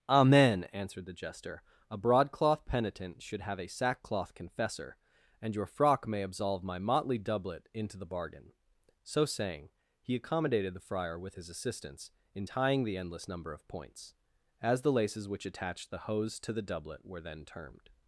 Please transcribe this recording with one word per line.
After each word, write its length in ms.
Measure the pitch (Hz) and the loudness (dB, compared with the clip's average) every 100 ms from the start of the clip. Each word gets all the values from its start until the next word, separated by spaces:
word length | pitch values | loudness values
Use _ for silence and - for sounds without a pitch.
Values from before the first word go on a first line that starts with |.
| - | 6
"Amen!" 560 | 139 131 139 131 95 | 8 10 10 10 6
answered 400 | 87 98 98 - | -4 -8 -8 -8
the 80 | 90 | -12
Jester; 480 | 90 85 - 87 85 _ _ _ | -10 -10 -8 -10 -12 _ _ _
"a 60 | 107 | 0
broadcloth 680 | 117 127 143 - 151 151 | 6 6 6 2 2 2
penitent 560 | - 127 110 - 92 82 | 0 0 0 -4 -10 -10
should 200 | - 104 | -8 -8
have 180 | 101 95 | -6 -6
a 80 | 90 | -8
sackcloth 680 | - 127 127 - 104 87 | 0 0 0 -2 -2 -2
confessor, 640 | - 87 - 110 - 65 - _ _ _ _ | -10 -12 -4 -4 -4 -12 -16 _ _ _ _
and 140 | 110 | -6
your 140 | 104 98 | -4 -4
frock 400 | - 147 135 110 | 4 4 4 2
may 160 | 104 | -2
absolve 400 | 98 92 101 98 | -2 -2 0 0
my 160 | 95 90 | -2 -4
motley 400 | 101 139 135 120 | 2 2 2 -2
doublet 500 | 98 104 92 80 _ | -2 -4 -4 -10 _
into 260 | 113 107 95 | -8 -8 -8
the 80 | |
bargain." 460 | 90 87 82 76 60 _ _ _ _ _ | -6 -6 -6 -10 -20 _ _ _ _ _
So 220 | - 151 | -4 0
saying, 440 | 151 - 101 76 73 _ _ _ | 0 0 -4 -6 -12 _ _ _
he 140 | - | -4
accommodated 580 | 123 - 160 156 110 95 | -4 0 0 2 2 0
the 140 | 90 - | -6 -6
friar 320 | 95 87 85 | -4 -4 -6
with 160 | 95 | -8
his 140 | - 85 | -10 -14
assistance 600 | 87 127 - 73 69 - _ _ | -6 -6 -6 -12 -14 -18 _ _
in 140 | 98 | -10
tying 400 | 98 127 131 139 | -6 0 2 2
the 120 | 113 92 | 0 -2
endless 300 | 90 85 - | -6 -8 -8
number 260 | 90 82 | -8 -8
of 140 | 73 _ | -12 _
points, 480 | 90 71 - - _ _ _ _ _ | -12 -12 -16 -20 _ _ _ _ _
as 220 | 117 127 | 0 2
the 100 | 147 | 4
laces 340 | 127 107 110 101 | 2 2 -2 -6
which 180 | 98 | -6
attached 460 | 98 - 90 87 - | -6 -6 -8 -8 -10
the 80 | - | -10
hose 400 | - 107 110 - | -4 -2 -2 -6
to 120 | - | -6
the 100 | 110 | -6
doublet 420 | 101 85 76 73 | -4 -6 -8 -14
were 160 | - 90 | -12 -10
then 240 | 80 78 | -10 -12
termed. 440 | 78 - 71 - - _ | -12 -12 -14 -16 -20 _